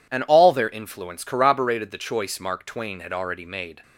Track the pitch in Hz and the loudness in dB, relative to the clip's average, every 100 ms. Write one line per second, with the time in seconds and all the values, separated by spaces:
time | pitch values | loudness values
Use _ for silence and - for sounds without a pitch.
0 | _ 127 131 156 180 131 110 110 107 - | _ -8 6 8 8 6 -2 -4 -12 -10
1 | 90 87 - 127 131 135 123 117 107 - | -10 -10 -8 2 4 4 0 -2 -4 -10
2 | - 117 98 - 95 92 - 123 110 92 | -6 -6 -4 -6 -6 -6 -8 -10 -10 -10
3 | 87 90 92 90 85 95 87 - _ | -8 -8 -6 -8 -10 -12 -12 -16 _